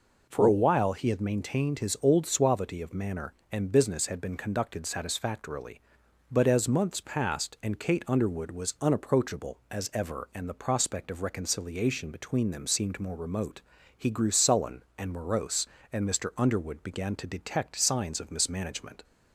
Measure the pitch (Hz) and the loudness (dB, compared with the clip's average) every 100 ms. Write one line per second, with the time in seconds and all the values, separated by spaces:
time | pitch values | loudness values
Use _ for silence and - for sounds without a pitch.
0 | _ _ _ - 117 101 120 170 98 95 | _ _ _ 4 6 8 6 4 2 2
1 | 123 101 101 104 - 131 143 147 104 - | 0 0 0 -2 -2 -2 0 -2 -4 2
2 | 139 165 160 - 135 117 92 87 82 92 | 6 6 4 2 4 4 -2 -6 -6 -4
3 | 101 90 71 _ _ 107 95 123 113 82 | -4 -4 -6 _ _ -4 4 4 4 0
4 | - 90 92 90 104 101 - 85 80 92 | -4 -4 -4 -4 -2 -2 -2 -6 -6 -6
5 | 82 - 117 107 - 73 60 - _ _ | -4 -4 -4 -4 -8 -8 -10 -16 _ _
6 | _ _ _ 123 123 123 113 139 196 - | _ _ _ 4 6 4 4 2 2 -4
7 | - 156 110 78 - - 110 101 - 175 | -6 -2 0 -2 -4 -6 -6 -2 0 0
8 | - 131 110 82 80 87 90 - 147 139 | 2 2 2 0 -6 -6 -6 0 2 2
9 | - 135 - 78 69 - _ 104 95 113 | 2 2 2 -6 -8 -12 _ -6 -4 -2
10 | 90 71 - 98 90 90 - 117 - 90 | -4 -6 -10 -8 -8 -6 -2 0 0 -4
11 | - 85 92 - 87 - 87 85 123 - | -8 -6 -4 -4 -4 -4 -4 0 0 0
12 | 80 - - 127 110 76 71 - 101 92 | -8 -10 -2 0 0 -2 -2 0 0 -2
13 | 95 85 82 101 98 - _ _ - _ | -6 -4 -4 -2 -4 -6 _ _ -20 _
14 | 123 110 110 - - 117 64 62 _ - | -2 2 2 4 6 4 2 -8 _ -8
15 | 95 85 82 107 - - - - - 110 | -6 -4 -2 -2 0 -4 -4 -10 -8 -2
16 | 101 95 92 - 127 110 80 73 95 92 | -2 -2 -4 2 2 2 -2 -8 -8 -4
17 | 95 98 87 92 - - - - - 131 | -4 -4 -6 -8 -4 -4 -4 0 0 2
18 | 90 76 - 80 - 90 90 - - - | -2 -6 -6 -2 -2 -2 -4 -8 -12 -18
19 | - _ _ | -20 _ _